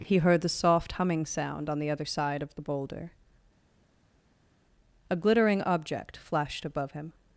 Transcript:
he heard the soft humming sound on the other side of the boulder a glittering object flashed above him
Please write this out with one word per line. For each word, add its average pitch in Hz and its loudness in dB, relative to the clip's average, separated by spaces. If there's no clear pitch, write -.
he 196 4
heard 170 6
the 175 -2
soft 170 2
humming 170 0
sound 147 -6
on 151 -2
the 151 -2
other 147 -2
side 143 -4
of 143 -10
the 156 -12
boulder 143 -6
a 185 0
glittering 208 4
object 160 -2
flashed - -4
above 143 -6
him 156 -12